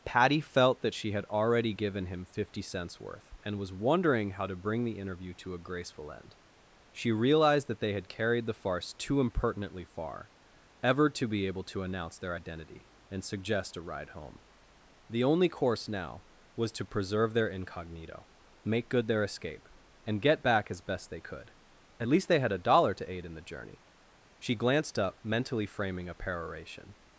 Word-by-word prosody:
Patty 130 +6 +6
felt 130 -3 +5
that - - 0
she 110 - -3
had 100 0 -3
already 115 +1 +2
given 100 -2 -3
him 90 0 -8
fifty 105 +1 -6
cents' 95 -3 -7
worth, - - -14
and 105 -1 -5
was 95 -1 -7
wondering 125 - +3
how 95 0 -4
to 95 - -6
bring 105 +6 -2
the 110 -3 -4
interview 95 -2 -9
to 90 -1 -10
a - - -9
graceful 90 0 -10
end. - - -18 0.5
She 120 - -1
realized 145 +5 +6
that - - -5
they 105 -3 0
had 100 -1 -5
carried 115 +1 +1
the 115 - -1
farce 90 -4 -3
too 140 0 0
impertinently 100 -7 -2
far, - - -10 0.5
ever 140 +5 +6
to 135 -2 -1
be 105 -3 -1
able 95 0 -4
to 95 - -6
announce 90 -3 -6
their 90 -2 -5
identity 80 -2 -11 0.2
and 95 -1 -6
suggest 100 -1 -3
a - - -7
ride - - -9
home. - - -16 0.7
The 115 +3 0
only 170 +5 +6
course 120 -9 0
now, 95 -5 -7 0.3
was 115 -1 -1
to - - -5
preserve 105 +3 0
their 110 -2 +3
incognito, 85 -3 -11 0.4
make 115 +2 0
good 120 -3 +1
their 110 -2 +3
escape, 100 - -6 0.4
and 105 -2 -2
get - - +5
back - - +4
as - - -6
best - - -6
they - - -10
could - - -14 0.5
at 115 0 -3
least 165 +8 +5
they 170 -5 +6
had 120 -4 +1
a 95 - 0
dollar - - +6
to - - -9
aid 90 -1 -8
in 85 -2 -12
the 80 - -13
journey! - - -14 0.6
She 125 -2 -2
glanced 130 +3 +2
up, 95 -3 0
mentally 110 0 -1
framing 95 -3 -5
a 85 - -9
peroration. 85 -1 -8
105 Hz, 190 wpm, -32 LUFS, 95-120 Hz, 0.7 s, Patty